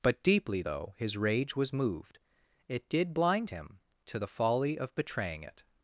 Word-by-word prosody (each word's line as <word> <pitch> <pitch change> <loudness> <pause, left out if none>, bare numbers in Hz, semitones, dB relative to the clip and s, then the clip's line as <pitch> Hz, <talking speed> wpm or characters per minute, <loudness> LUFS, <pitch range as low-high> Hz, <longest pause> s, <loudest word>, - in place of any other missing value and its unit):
But 125 -1 +3
deeply 180 - +4
though 95 +2 -5
his 110 -3 -2
rage 110 +7 +1
was 135 0 +1
moved, 135 -4 -2 0.5
it 125 -1 -5
did 165 +1 +1
blind 185 +6 +3
him 100 - -11 0.3
to - - -5
the - - -3
folly 125 +7 +1
of 130 0 -6
betraying 85 - -3
it. - - -15
125 Hz, 175 wpm, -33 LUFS, 110-155 Hz, 0.5 s, deeply